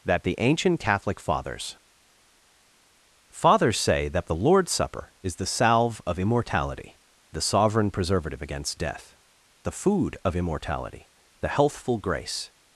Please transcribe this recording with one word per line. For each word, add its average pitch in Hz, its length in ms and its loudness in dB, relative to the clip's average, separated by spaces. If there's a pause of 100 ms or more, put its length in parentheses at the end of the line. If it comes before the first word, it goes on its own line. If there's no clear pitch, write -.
That 87 200 0
the 90 160 0
ancient 160 400 2
Catholic 101 400 0
Fathers 65 580 -4 (1500)
Fathers 165 480 4
say 73 320 2
that 82 160 -2
the - 80 -2
"Lord's 160 380 4
Supper" - 500 -4
is 92 140 -6
the 95 100 -6
salve 117 640 2
of 87 100 -2
immortality, 95 800 -2 (360)
the 78 80 -6
sovereign 104 500 2
preservative 82 500 -2
against 71 380 -8
death, - 340 -6 (480)
the 104 100 -4
food 185 540 0
of 87 100 2
immortality, 71 760 -6 (300)
the - 80 -2
healthful 143 500 0
grace. - 500 -6 (260)